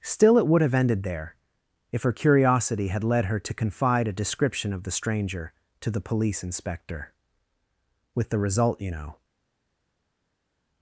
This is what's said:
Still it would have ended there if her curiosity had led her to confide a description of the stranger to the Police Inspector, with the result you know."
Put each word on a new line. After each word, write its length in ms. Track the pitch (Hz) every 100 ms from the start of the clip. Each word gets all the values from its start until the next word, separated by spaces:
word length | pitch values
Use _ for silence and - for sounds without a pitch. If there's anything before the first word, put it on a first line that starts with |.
Still 360 | - - 214 233
it 100 | 143
would 140 | 165
have 120 | 151
ended 300 | 131 127 107
there 320 | 98 82 80 _ _ _ _ _ _
if 120 | 120
her 80 | 131
curiosity 800 | - 151 143 131 127 - 104 98
had 140 | 101
led 220 | 113 120
her 140 | 98 107
to 140 | -
confide 540 | - 113 - 131 123 110
a 60 |
description 600 | 98 104 - 139 - 104
of 100 | 95
the 80 | 92
stranger 640 | - 113 107 98 92 80 _ _ _
to 100 | -
the 120 | 104
Police 420 | - 110 110 98
Inspector, 720 | 90 - 95 85 - 80 69 _ _ _ _ _ _ _ _ _ _
with 160 | - 110
the 100 | 110
result 420 | 101 98 120 -
you 100 | 98
know." 300 | 80 73 - _ _ _ _ _ _ _ _ _ _ _ _ _ _ _ _